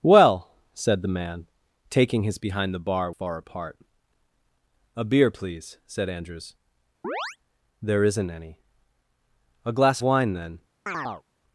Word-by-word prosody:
"Well," 170 - +9 0.2
said 100 - +1
the 100 - -4
man, 85 -2 -5 0.4
taking 125 -4 +3
his 105 -1 -2
behind 100 -3 -3
the 90 - -6
bar 90 0 -2
far 85 -1 -7
apart. - - -11 1.2
"A 115 - -3
beer, 135 +6 +5
please," 85 -4 -10
said 95 - -4
Andrews. 85 -2 -10 1.3
"There 105 -1 +2
isn't 105 -3 +1
any." 80 -1 -15 1.1
"A 120 - -3
glass 135 -1 +4
wine 130 -4 +3
then." 85 -1 -10
95 Hz, 120 wpm, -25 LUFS, 85-115 Hz, 1.3 s, Well